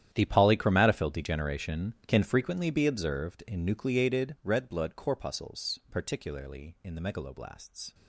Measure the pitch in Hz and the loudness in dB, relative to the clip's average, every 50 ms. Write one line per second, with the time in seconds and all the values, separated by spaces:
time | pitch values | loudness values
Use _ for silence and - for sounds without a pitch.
0 | _ _ _ - 104 - - 101 101 104 110 107 - 107 92 92 107 113 104 - | _ _ _ -2 -2 4 6 6 8 8 6 6 4 4 6 6 6 6 4 2
1 | - 76 73 85 76 - 82 78 76 73 71 71 - - 78 78 87 107 - _ | -2 -2 -2 -4 -4 -4 -2 -2 -2 -2 -4 -4 -4 -6 -4 -4 -4 -6 -8 _
2 | _ - - 214 190 - - 131 127 - 175 180 175 165 139 156 147 147 135 104 | _ 2 4 4 4 4 2 0 2 0 -4 -2 -2 -2 0 2 2 2 0 0
3 | 85 78 69 69 76 87 - - - - 107 87 85 92 104 - - 139 123 127 | -2 -2 -2 -2 -4 -6 -10 -12 -12 -8 -6 -2 -2 -2 -2 -2 -2 0 0 2
4 | 127 127 127 131 131 135 151 _ _ - 107 131 127 - 87 85 80 82 - - | 2 2 2 0 -2 -4 -8 _ _ 0 0 0 -2 -4 -4 -4 -4 -4 -6 -6
5 | - 147 135 - - 71 - - - - - - - - - - _ _ - 90 | -4 -4 -4 -4 -6 -8 -8 -8 -10 -12 -14 -10 -8 -8 -8 -8 _ _ -6 -6
6 | 82 - - - - 82 71 67 69 69 69 69 71 82 - _ - 92 82 80 | -4 -4 -8 -6 -6 -8 -8 -8 -10 -12 -12 -14 -14 -16 -18 _ -12 -10 -8 -6
7 | 85 98 - - 71 - - 60 57 - - - - - _ - - - _ _ | -6 -6 -6 -6 -10 -10 -12 -12 -14 -14 -14 -18 -20 -20 _ -16 -16 -16 _ _
8 | _ | _